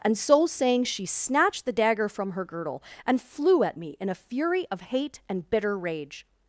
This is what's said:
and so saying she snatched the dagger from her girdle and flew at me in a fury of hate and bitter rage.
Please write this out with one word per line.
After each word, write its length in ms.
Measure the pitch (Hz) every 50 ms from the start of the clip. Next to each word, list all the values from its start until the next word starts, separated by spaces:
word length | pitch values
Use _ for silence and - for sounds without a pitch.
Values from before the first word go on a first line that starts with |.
and 160 | - 214 226
so 280 | - - - 285 294 339
saying 400 | 339 - - 269 247 247 247 247
she 200 | - - - 190
snatched 600 | 165 - - - - 262 285 339 403 - - -
the 80 | 254 202
dagger 360 | 214 214 226 226 214 214 208
from 220 | - - 196 196
her 140 | 175 190 180
girdle 380 | - 165 165 165 151 127 - _ - - - -
and 160 | - 254 247
flew 420 | - - - - 285 359 381 320 214
at 140 | 165 -
me 180 | - 170 156 143 _
in 100 | 196 196
a 60 | 185
fury 500 | - - _ 240 262 311 339 359 370 - -
of 100 | 196 170
hate 380 | 180 - 247 262 285 277 - - _ -
and 220 | 190 185 160 _
bitter 280 | - 214 208 208 202
rage. 480 | 190 175 170 160 156 147 143 - - - _ _ _ _